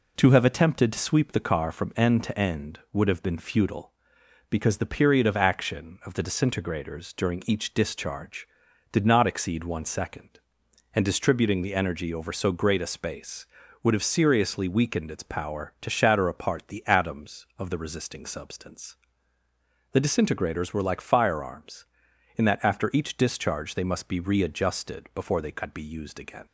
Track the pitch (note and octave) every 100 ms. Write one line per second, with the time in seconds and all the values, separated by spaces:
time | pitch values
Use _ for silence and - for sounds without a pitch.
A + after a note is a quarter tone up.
0 | _ - C3 C3 B2 - E3 - A#2 -
1 | - D#3 D3+ - - E2+ D#2+ - F2+ -
2 | A#2 A#2 - - G2 D#2+ D2 D#2 _ G2+
3 | G2+ F2+ G2 E2+ - A2+ G2 D2 - _
4 | _ _ _ _ _ G#2+ A#2 G2+ - -
5 | D3 C3+ A2 G2+ F#2+ F2 - D2+ D#2+ F#2
6 | - F2+ F2 - B2+ A2 F2 D#2+ - E2
7 | E2+ - F2+ F2 - G#2+ - - G#2 -
8 | E2 C#2+ - - - _ _ _ _ A2
9 | G#2 A#2 A#2 - - D#2+ E2+ E2 D#2+ -
10 | F#2+ - - _ _ _ _ _ _ -
11 | G2 - - B2 A2 F#2+ F#2 F#2+ F#2+ E2
12 | E2+ E2 E2 - G#2 F2 G#2 F#2+ E2+ -
13 | E2 - - - - - - _ A#2 G#2+
14 | - - D#3 B2 F#2+ - F#2+ G2+ A#2 -
15 | D#2+ D2+ - - D2+ D2+ D2+ _ - -
16 | A2+ G#2+ F2+ - - E2 _ G2+ - F#2+
17 | E2+ C#2+ - - _ - F#2 F2 D#2+ D#2+
18 | - - - - C#2 - - - - -
19 | _ _ _ _ _ _ _ _ _ C3+
20 | C#3+ - A3 G#2 F2 E2 F2+ G#2 F#2+ F2+
21 | - B2 A2 D#2 C2 C2 - - _ _
22 | _ _ _ - A2 G2+ G#2+ - G#2+ C#3+
23 | D3 - E3 - - D2+ D#2 - F#2 F2+
24 | - F2+ F2 G2+ F2 - F#2+ - - -
25 | - - - F2+ D2+ - D#2 E2+ D#2 D#2+
26 | D2 - - G#2+ -